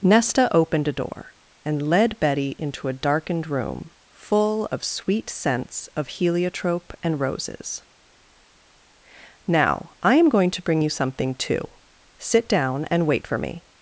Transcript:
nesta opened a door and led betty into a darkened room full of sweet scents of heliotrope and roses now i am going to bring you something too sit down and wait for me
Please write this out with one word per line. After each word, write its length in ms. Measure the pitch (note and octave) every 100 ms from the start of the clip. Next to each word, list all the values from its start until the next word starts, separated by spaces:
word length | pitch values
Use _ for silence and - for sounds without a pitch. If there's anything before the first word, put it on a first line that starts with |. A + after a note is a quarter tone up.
nesta 480 | F#3 A3 A3+ - B3
opened 320 | E3 D#3+ D#3 D3
a 60 |
door 420 | - - - - _ _ _
and 260 | D3+ D3 D3
led 300 | F3 A#3 -
betty 360 | D3+ C#3 C#3 -
into 300 | D3 - C3+
a 60 |
darkened 540 | C3 C#3+ D3+ - E3+ D#3+
room 440 | C#3 - B1+ D#3 _ _
full 560 | - - G#3 G#3+ G#3+ G#3+
of 120 | -
sweet 460 | - - - G#3+ -
scents 600 | - D#3 B2 - - -
of 120 | - D3
heliotrope 840 | - F3 F3 F3+ - F3+ F3 _ -
and 160 | E3 D3+
roses 640 | C3+ - - - - - _ _ _ _ _ _ _ _ _ _ _ _ _ - - _ -
now 440 | E3 A2+ B1 - _
i 140 | F3+
am 140 | C#4+ E4+
going 200 | A3+ F3+
to 100 | F#3
bring 180 | - D#3+
you 80 | D#3
something 480 | - C3+ C3+ C3 C3
too 320 | - - - - _ _ _ _
sit 300 | - A3+ A#3
down 380 | F3+ C3 C3 D#3
and 220 | E3+ D#3
wait 200 | C#3 -
for 140 | A#2
me 260 | D2 E3+ _ _